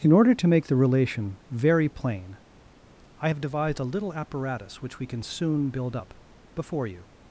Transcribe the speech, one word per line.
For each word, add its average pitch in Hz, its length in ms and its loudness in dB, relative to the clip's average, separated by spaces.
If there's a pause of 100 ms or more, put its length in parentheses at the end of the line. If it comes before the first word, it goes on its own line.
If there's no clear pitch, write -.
In 156 80 8
order 226 220 8
to 208 140 2
make 165 180 4
the 139 100 0
relation 127 640 2 (140)
very 151 360 2
plain, 95 520 -6 (800)
I 156 100 -2
have 151 140 -2
devised 147 400 -4
a 127 100 -4
little 196 220 -4
apparatus 135 680 -8
which - 200 -12
we 127 60 -6
can 117 160 -8
soon 151 480 -2
build 127 260 -6
up - 180 -10 (420)
before 147 320 -6
you. 90 220 -12 (220)